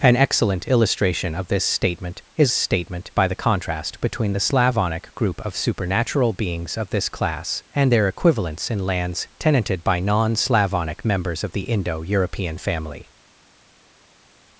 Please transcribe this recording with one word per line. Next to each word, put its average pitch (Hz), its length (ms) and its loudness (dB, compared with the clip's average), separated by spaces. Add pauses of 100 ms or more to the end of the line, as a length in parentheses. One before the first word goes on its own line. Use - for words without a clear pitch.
An 123 120 8
excellent 110 520 2
illustration 98 680 2
of 90 140 -6
this 98 140 0
statement - 600 -4 (120)
is 139 160 4
statement - 600 -2
by 98 140 4
the 92 80 -2
contrast 85 680 -2
between 107 320 -2
the 101 80 -2
Slavonic 117 760 0
group 98 300 0
of 101 100 -6
supernatural 110 760 0
beings 85 420 -4
of 107 140 -4
this - 180 -2
class 80 560 -4 (100)
and 135 180 2
their 110 180 4
equivalents 92 600 0
in 107 120 -2
lands 90 480 -2 (100)
tenanted 117 460 2
by 90 160 2
non 107 340 2
Slavonic 95 680 0
members 92 400 0
of 95 80 -6
the 98 100 -2
Indo 87 400 -2
European 90 560 0
family. 80 540 -6 (1500)